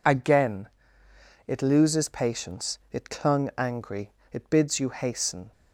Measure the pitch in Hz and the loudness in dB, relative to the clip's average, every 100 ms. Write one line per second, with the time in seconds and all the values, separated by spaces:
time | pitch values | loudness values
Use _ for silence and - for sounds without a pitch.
0 | 151 135 139 143 131 98 98 _ _ _ | 2 2 4 4 4 -4 -12 _ _ _
1 | _ - - _ - 131 135 143 156 156 | _ -20 -20 _ -8 -2 4 6 6 2
2 | 147 - 123 117 - 90 - - _ - | -2 -2 -4 -2 -10 -10 -10 -10 _ -12
3 | - - 151 143 139 - 127 120 - 101 | -10 -4 0 2 0 -4 -6 -6 -8 -10
4 | 101 _ _ 123 _ 156 147 - 135 - | -10 _ _ -12 _ 2 2 -2 -4 -2
5 | 113 - - 90 92 _ _ | -6 -4 -6 -8 -16 _ _